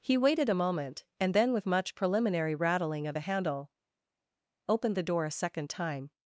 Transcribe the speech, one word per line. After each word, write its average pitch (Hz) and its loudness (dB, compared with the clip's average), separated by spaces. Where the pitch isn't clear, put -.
He 254 2
waited 277 4
a 196 2
moment, 175 -2
and 190 2
then, 226 4
with 226 0
much 185 0
preliminary 185 0
rattling 160 0
of 151 -4
the 151 -4
handle, 151 -4
opened 220 0
the 180 0
door 170 0
a 151 -4
second 165 -6
time. 147 -6